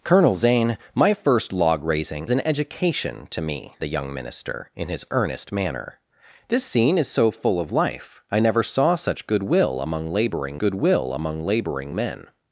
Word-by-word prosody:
"Colonel 185 0 +6
Zane, 115 -2 +2 0.2
my 145 - +5
first 140 - +1
log 80 -4 +2
raising 80 -1 -2
an 125 +2 +3
education 155 +2 -1
to - - -3
me," 75 -3 -6
the - - -3
young 70 0 -4
minister, 65 -3 -6
in - - -6
his - - -5
earnest - - -1
manner. 95 -11 -4 0.5
"This 255 +2 +3
scene 125 +10 +4
is 150 - +2
so 110 - +4
full 110 -5 -1
of 85 -3 -5
life. - - -2
I 105 +2 +2
never 115 +1 +4
saw 135 +9 +3
such 175 - -2
goodwill 100 -10 +1
among 80 +2 -4
laboring 75 -10 -2
goodwill 95 -8 +1
among 80 +3 -5
laboring 75 -10 -2
men. - - -5
100 Hz, 170 wpm, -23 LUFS, 80-125 Hz, 0.5 s, Colonel